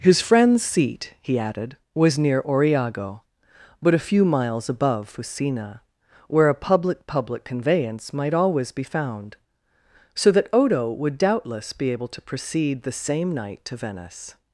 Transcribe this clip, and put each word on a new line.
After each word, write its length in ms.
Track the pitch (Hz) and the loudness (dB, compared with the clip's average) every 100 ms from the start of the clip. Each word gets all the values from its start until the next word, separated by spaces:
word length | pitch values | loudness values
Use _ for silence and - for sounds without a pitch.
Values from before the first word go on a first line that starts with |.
His 180 | 185 180 | 6 4
friend's 440 | - 233 240 233 | 4 6 6 4
seat, 500 | - 190 127 117 - _ | 2 0 0 -4 -14 _
he 160 | - 123 | -2 -2
added, 400 | 110 107 117 - _ | -2 -6 -10 -12 _
was 240 | 160 160 139 | 2 2 4
near 240 | 147 131 | 2 2
Oriago, 800 | 147 139 151 143 120 104 98 107 _ _ _ _ - _ | 0 2 2 2 0 -6 -10 -12 _ _ _ _ -20 _
but 100 | 165 | 2
a 60 | 165 | 2
few 260 | - 202 | 2 4
miles 420 | 185 143 120 113 113 | 4 2 0 -2 -4
above 480 | 123 139 113 104 | 0 0 0 -6
Fusina, 640 | - 117 - 139 123 104 104 _ _ _ _ _ | -12 -12 -6 -4 -4 -8 -14 _ _ _ _ _
where 220 | 156 151 | 4 4
a 60 | |
public 500 | 139 - 185 180 - | 2 2 2 2 -6
public 380 | - 143 113 117 | -4 -6 -4 -10
conveyance 680 | - 123 139 175 117 110 - | -8 -4 0 0 0 -8 -10
might 220 | 143 143 | -6 -2
always 380 | 165 190 151 123 | 0 2 0 -4
be 100 | - | -6
found; 560 | 131 165 139 107 104 - _ _ _ _ _ _ _ | -6 -4 -4 -8 -14 -18 _ _ _ _ _ _ _
so 160 | - 208 | 2 4
that 180 | 190 190 | 4 2
Odo 400 | 240 277 143 117 | 2 2 0 -2
would 280 | 117 147 139 | -2 -4 0
doubtless 560 | 190 220 120 113 - | 0 0 -4 -10 -10
be 160 | - 135 | -6 -4
able 180 | 120 120 | -4 -8
to 140 | - | -12
proceed 640 | - 131 - 160 151 131 | -12 -10 -6 -4 -2 -4
the 100 | 131 | -8
same 400 | - - 151 180 | -8 -4 -4 -4
night 320 | 147 104 - - | -6 -8 -14 -14
to 100 | 120 | -10
Venice. 600 | 110 95 87 - - _ _ | -10 -10 -14 -18 -20 _ _